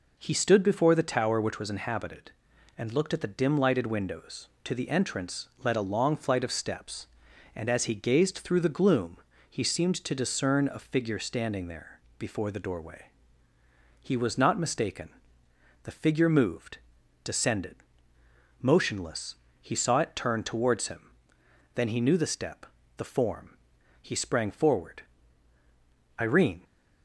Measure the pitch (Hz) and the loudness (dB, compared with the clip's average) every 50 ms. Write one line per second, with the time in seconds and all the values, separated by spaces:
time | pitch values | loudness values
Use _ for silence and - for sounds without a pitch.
0 | _ _ _ _ - - 143 - - - 185 214 180 202 190 - 165 165 165 160 | _ _ _ _ -6 -4 -2 -2 6 6 6 6 6 2 2 4 4 6 6 4
1 | 160 160 - 120 113 110 113 113 107 110 - - 110 101 104 98 - 123 117 104 | 2 0 0 0 2 2 2 2 0 0 -2 -4 -6 -6 -6 -6 -4 -4 -4 -4
2 | - 85 - - _ - _ _ _ _ _ _ _ - _ - 120 113 113 143 | -6 -8 -12 -14 _ -20 _ _ _ _ _ _ _ -20 _ -10 -8 -2 -2 -2
3 | 151 - - 156 - 104 98 - 127 135 151 147 131 131 127 127 120 110 110 104 | -2 -2 -4 -4 -6 -8 -2 0 0 2 2 2 2 2 2 2 0 0 -2 -2
4 | 98 90 85 82 - - - - - _ _ _ _ - 139 117 131 - 143 180 | -2 -4 -6 -10 -12 -16 -18 -18 -18 _ _ _ _ -6 -4 -4 -2 0 0 0
5 | 190 - - 101 90 87 - - - _ _ _ - 123 117 110 101 95 104 110 | 0 0 -2 -6 -8 -8 -10 -12 -14 _ _ _ -2 0 0 0 -2 -2 0 0
6 | 127 147 156 147 - - 127 127 123 120 - - - - 92 - - - - - | 2 2 0 -2 0 0 0 0 0 -2 -6 -6 -4 -6 -8 -8 -12 -16 -16 -16
7 | - _ - - - - - - - - _ - 110 117 120 120 - - 110 101 | -16 _ -20 -20 -20 -20 -20 -20 -20 -16 _ -6 -2 -2 0 0 0 -2 -4 -2
8 | - 120 123 151 190 185 - - - - 180 180 160 175 - - 180 208 170 113 | 0 2 4 4 4 2 0 -10 -4 0 0 2 2 0 0 4 4 4 4 4
9 | 90 85 87 - - _ _ _ - _ - - 123 - - - 165 180 180 - | 2 -4 -12 -20 -20 _ _ _ -20 _ -6 -4 -2 -2 0 0 0 0 0 -2
10 | - - 151 131 123 - - - 143 135 139 143 143 135 - 117 - - - 139 | -4 -6 -4 -4 -4 -4 -2 -2 0 2 2 2 2 0 -2 -8 -12 -2 -2 -2
11 | 120 113 107 95 - - - 127 113 113 104 98 90 85 82 78 - - - _ | -2 -2 -6 -6 -6 -6 -4 -4 -4 -2 -4 -4 -6 -8 -10 -14 -16 -18 -20 _
12 | _ _ - _ 117 95 - - 107 104 101 104 - 95 90 85 80 80 - - | _ _ -12 _ -12 -8 -4 -4 -4 -2 -4 -6 -6 -6 -6 -6 -8 -12 -16 -20
13 | - - _ _ _ _ _ _ _ _ _ _ _ _ _ _ _ _ _ _ | -20 -20 _ _ _ _ _ _ _ _ _ _ _ _ _ _ _ _ _ _
14 | _ - 135 117 123 113 - - 131 156 - - 165 - - - 120 98 - - | _ -4 -2 0 0 0 2 4 4 4 4 0 -4 -4 -2 -2 -2 -2 -4 -8
15 | 82 80 - - _ _ _ _ _ _ _ _ _ - _ _ _ - - - | -14 -16 -16 -20 _ _ _ _ _ _ _ _ _ -20 _ _ _ -18 -16 -2
16 | - 160 156 151 165 165 160 151 120 92 82 80 - - - - - - - _ | 0 0 2 4 4 6 6 6 4 4 0 -8 -14 -20 -20 -20 -20 -20 -20 _
17 | _ _ _ _ _ - - - - 135 113 101 85 - - _ _ _ _ _ | _ _ _ _ _ -6 -4 0 0 0 0 0 -2 -8 -12 _ _ _ _ _
18 | _ _ _ _ _ _ _ _ _ _ _ _ - 127 151 185 175 - 113 98 | _ _ _ _ _ _ _ _ _ _ _ _ 4 6 6 6 4 0 -4 -6
19 | 87 80 78 - - - - _ _ _ _ _ _ - - - - - 120 143 | -8 -8 -10 -12 -12 -12 -16 _ _ _ _ _ _ -6 -4 -2 0 2 2 2
20 | 175 - - - - 123 113 110 - - - 113 120 127 120 - - - 85 80 | 0 -2 -4 -4 -2 -2 -2 -2 -4 -4 -4 0 2 2 2 0 -2 -10 -10 -14
21 | - - - _ _ _ _ _ _ _ _ _ _ _ _ - 123 107 113 120 | -18 -20 -20 _ _ _ _ _ _ _ _ _ _ _ _ -2 -2 0 0 2
22 | 120 131 175 175 156 - - - - 85 - _ - - _ _ _ _ _ - | 4 4 4 2 2 -2 -2 -6 -8 -10 -10 _ -20 -20 _ _ _ _ _ -12
23 | 107 - - - 123 104 85 - - - - _ _ _ _ _ _ _ _ _ | -12 -4 0 0 0 0 -2 -6 -14 -20 -20 _ _ _ _ _ _ _ _ _
24 | _ - 120 - - - - 120 110 101 - - 156 156 131 98 - - - - | _ -8 -6 -6 -4 -2 -2 0 0 -2 -2 2 2 2 2 2 -2 -10 -18 -20
25 | - _ _ _ _ _ _ _ _ _ _ _ _ _ _ _ _ _ _ _ | -20 _ _ _ _ _ _ _ _ _ _ _ _ _ _ _ _ _ _ _
26 | _ _ _ - 117 110 131 185 180 113 85 87 - _ _ _ _ _ _ _ | _ _ _ -4 -2 2 4 4 4 4 0 -6 -16 _ _ _ _ _ _ _